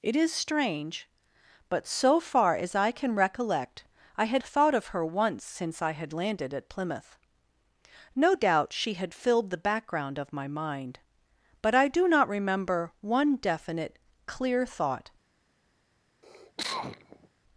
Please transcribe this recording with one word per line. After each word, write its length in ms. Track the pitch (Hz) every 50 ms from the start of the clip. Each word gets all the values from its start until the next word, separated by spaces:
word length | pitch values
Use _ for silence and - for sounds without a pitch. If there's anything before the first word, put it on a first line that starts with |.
| -
It 120 | 214 233
is 180 | 302 330 320 320
strange, 720 | - - - 311 302 277 214 160 147 147 156 - - - _ _ _ _ _ _ _ _ _ _ _ _ _
but 160 | 180 165 -
so 340 | - - - - 262 294 339
far 360 | - - - 262 214 180 156
as 180 | - 180 180 -
I 180 | 196 202 220
can 240 | 240 - 277 247 226
recollect 680 | 196 190 190 - - 247 220 180 143 127 _ _ - - _ _ _ _ _ _
I 80 | - 220
had 180 | 220 247 269
thought 320 | - - - 285 294 302 285
of 120 | 226 -
her 180 | - - 180 165
once 400 | 160 165 196 220 220 156 95 -
since 380 | - - - 180 165 160 -
I 80 | 170 160
had 220 | 156 147 165 147
landed 420 | 156 165 180 214 214 175 147 131 139
at 140 | 135 - _
Plymouth. 480 | - - 185 175 143 110 - - - _ _ _ _ _ _ _ _ _ _ _ _ _ _ - - - - _ _
No 200 | 262 294 359 392
doubt 380 | 285 - 190 165 151 - -
she 220 | - - - 226 208
had 200 | 170 190 170 -
filled 360 | - - 247 240 233 220 190
the 60 | 180
background 640 | 165 _ 208 214 220 _ - - 156 143 139 139 143
of 140 | 139 -
my 160 | - 143 135 139
mind, 520 | 147 151 160 156 143 139 135 127 123 - _ _ _ _ _ _ _ _ _ _ _ _
but 120 | - 220 226
I 140 | 254 277 285
do 200 | - 339 370 359
not 200 | 320 294 254 214
remember 640 | 202 202 202 190 190 196 190 185 185 170 170 170 _ _
one 360 | - 202 233 262 294 294 277
definite, 600 | - - 196 165 160 - - 165 165 156 - _ _ _ _ _ _ _
clear 400 | - - - 254 254 247 247 254
thought. 440 | 240 - - 160 139 127 - - - _ _ _ _ _ _ _ _ _ _ _ _ _ _ _ _ _ _ _ _ _ _ - - - - - - _ - - - - 1047 - - - - - _ - _ _ _ _ _ _ _ _